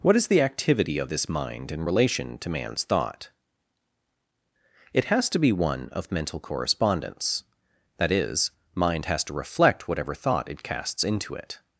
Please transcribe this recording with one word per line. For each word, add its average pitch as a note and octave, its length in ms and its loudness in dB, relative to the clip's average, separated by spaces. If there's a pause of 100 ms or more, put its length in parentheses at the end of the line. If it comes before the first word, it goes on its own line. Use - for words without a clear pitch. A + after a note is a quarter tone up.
What G3 140 6
is A#3 120 2
the F3+ 140 6
activity G#2+ 560 2
of C#2 140 -4
this D#2 180 -4
mind C2 460 -6
in D#2+ 120 -4
relation E2+ 560 2
to F2 120 -8
man's B1 340 -6
thought? C#2 460 -2 (1600)
It C3+ 120 4
has A#3+ 260 2
to - 80 0
be C#3 140 6
one C#2+ 380 0
of - 200 -6
mental D#2+ 280 -4
correspondence; D2+ 1080 -2 (520)
that E2+ 140 2
is, D#2+ 400 0 (240)
mind E2+ 320 0
has D#2+ 180 0
to - 80 -8
reflect - 560 2
whatever D2+ 240 -2
thought F2 380 -2
it D2 120 -10
casts - 400 -6
into G#2 320 -2
it. - 260 -12 (200)